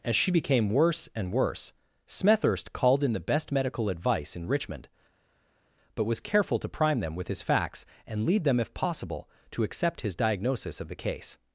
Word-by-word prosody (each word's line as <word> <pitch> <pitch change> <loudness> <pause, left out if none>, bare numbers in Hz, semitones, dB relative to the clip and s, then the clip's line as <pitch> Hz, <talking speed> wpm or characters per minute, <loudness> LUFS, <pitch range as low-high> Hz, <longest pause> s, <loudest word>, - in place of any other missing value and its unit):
As 115 - 0
she 185 - +4
became 130 - +2
worse 165 +6 +3
and 95 -5 -4
worse, - - 0 0.3
Smethurst 215 +2 +3
called 130 +2 +3
in 130 -5 +2
the 95 -4 -5
best 150 0 +1
medical 130 -5 -1
advice 85 -4 -1
in 85 -1 -8
Richmond, - - -3 1.1
but 110 - 0
was 115 0 0
careful 210 -1 +1
to - - -6
prime 155 -6 +1
them 80 -2 -5
with 90 - -6
his - - 0
facts - - 0 0.2
and 110 0 -3
lead 185 -1 +2
them 130 -4 +3
if 115 - -3
possible - - -3 0.2
to 115 - -1
accept 170 +10 +1
his 105 -7 -3
diagnosis 110 +5 0
of - - -8
the - - -10
case. - - -3
120 Hz, 185 wpm, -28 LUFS, 105-155 Hz, 1.1 s, she